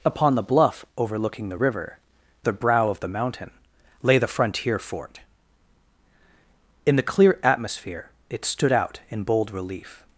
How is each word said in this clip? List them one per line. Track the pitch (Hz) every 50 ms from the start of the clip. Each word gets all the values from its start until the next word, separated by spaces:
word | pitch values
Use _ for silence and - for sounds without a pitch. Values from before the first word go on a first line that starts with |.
| _
Upon | 156 - - 156 147 135
the | 120
bluff | 101 - 127 151 156 127 - - - _ _
overlooking | - 120 104 107 107 107 107 - - 107 98
the | 90
river, | 87 123 135 113 95 82 - - _ _ _ _ _ _ _ _ _
the | - 117 101
brow | 104 120 117 117 117 113 107
of | 98 -
the | - 92
mountain, | 95 104 120 127 - - 92 - _ _ _ _ _ _ _ _ _ _
lay | - 123 131
the | 127 113
frontier | - - - 123 107 92 - - 123 110 95
fort. | - - - 85 67 - - - - _ _ _ _ _ _ _ _ _ _ _ _ _ _ _ _ _ _ _ _ _ _ _ _ _ _ _ _ _ _ _ _
In | 151 143
the | 135 -
clear | - - - 196 190 - - -
atmosphere | 127 135 - 113 107 - - - 95 87 80 - - _ _ _ _
it | 120 110 -
stood | - - - 151 135
out | 131 113 95 - - - - _
in | 117 107 98
bold | 104 113 110 107 104
relief. | 101 95 92 92 95 90 - - - - _ _ _